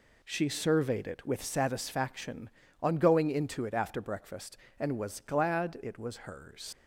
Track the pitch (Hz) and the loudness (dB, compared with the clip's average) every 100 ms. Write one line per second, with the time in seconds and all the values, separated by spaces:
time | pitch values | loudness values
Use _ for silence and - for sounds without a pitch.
0 | _ - - - 147 - 160 156 135 110 | _ -20 -10 0 0 2 4 4 4 0
1 | 98 - - 123 - 151 135 123 - 131 | -2 -8 -2 -2 0 0 2 0 -4 -2
2 | 131 - - 110 - _ - _ 151 160 | -2 -2 -10 -10 -12 _ -20 _ 0 6
3 | 165 165 151 143 143 - 113 113 104 123 | 8 8 4 0 -2 -2 0 0 0 -4
4 | 110 98 - 95 - - - - 147 120 | -4 -6 -8 -12 -12 -18 -20 -4 -2 0
5 | 104 - - 143 165 170 175 170 117 - | -2 -6 -2 2 2 2 -2 -4 -10 -6
6 | 113 - - 73 78 - - - | -8 -8 -12 -12 -14 -14 -14 -14